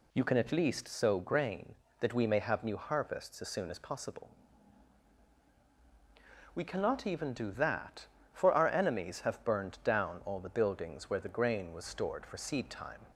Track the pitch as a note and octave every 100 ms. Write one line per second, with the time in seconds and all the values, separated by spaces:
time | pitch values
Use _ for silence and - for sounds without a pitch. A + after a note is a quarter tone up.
0 | _ - B2+ B2+ A2+ D#3 D#3 - - -
1 | A2+ G2 F#2 C#3+ C3 F#2 - - _ _
2 | A#2+ B2 A2+ G#2+ A#2+ G#2+ A2 G2 - D3+
3 | C3 - - - - - E3+ - - C#3
4 | - - - - - - - - - _
5 | _ _ - _ _ _ _ _ - -
6 | - - - - - - - F#3 G3+ C4
7 | G#3 E3 D3 A#2+ G#2+ G2 D#3 G#2 - -
8 | - - - - F#3 D3 D#3+ D#3 F#3+ A2+
9 | F2+ - A#2+ - - G#2 F#2+ - - G#2+
10 | F2 F2 G2+ G2 F#2 A#2+ G#2 F#2 E2 D2
11 | - G2 F#2 - A#2+ A2 F2 E2 - -
12 | F#2 D2+ - - - C#3 G2+ - C#2+ -
13 | G#2+